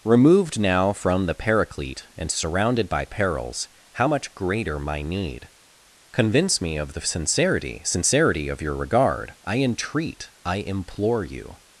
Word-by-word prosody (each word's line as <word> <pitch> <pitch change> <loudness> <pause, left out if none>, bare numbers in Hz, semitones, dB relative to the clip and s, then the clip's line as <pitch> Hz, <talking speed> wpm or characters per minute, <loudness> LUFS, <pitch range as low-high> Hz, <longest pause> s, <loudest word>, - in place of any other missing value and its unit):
Removed 150 - +6
now 95 0 +3
from 95 -2 0
the 80 - -1
Paraclete, 75 -12 -1
and - - -3
surrounded 105 +5 0
by - - -1
perils, - - -3 0.2
how - - +2
much - - -1
greater 95 -5 -3
my 75 +1 -5
need! 85 -2 -6 0.6
Convince 140 - +3
me 80 -4 -3
of 75 -1 -6
the - - -9
sincerity - - 0
sincerity 75 -2 +3
of 70 - -6
your 75 -3 -4
regard, 70 -1 +1
I 110 +8 0
entreat, 125 -6 -3
I 90 +2 -2
implore 100 +3 -2
you. 65 -5 -13
95 Hz, 140 wpm, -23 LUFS, 75-110 Hz, 0.6 s, Removed